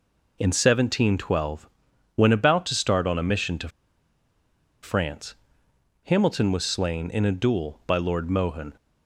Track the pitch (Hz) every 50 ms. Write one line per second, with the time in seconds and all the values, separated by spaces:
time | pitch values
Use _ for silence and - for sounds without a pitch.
0 | _ _ _ _ _ _ _ _ 107 95 90 - - 127 120 120 127 117 - -
1 | 120 107 98 90 - - 95 80 76 76 76 78 - _ _ _ _ _ _ _
2 | _ _ _ - 110 110 113 107 123 151 160 180 180 - 123 - - - 101 92
3 | 87 90 87 85 82 90 - - - - 87 82 - 80 _ _ _ _ _ _
4 | _ _ _ _ _ _ _ _ _ _ _ _ _ _ _ _ - - - 101
5 | 85 76 73 - - - - _ _ _ _ _ _ _ _ _ _ _ _ _
6 | _ - 175 196 208 165 - - 110 98 95 90 - - - - 95 87 82 82
7 | 82 87 - 107 104 101 95 92 120 127 120 92 78 76 73 - _ - 92 90
8 | 87 90 87 85 85 85 95 95 92 87 76 78 76 73 73 _ _ _ _ _
9 | _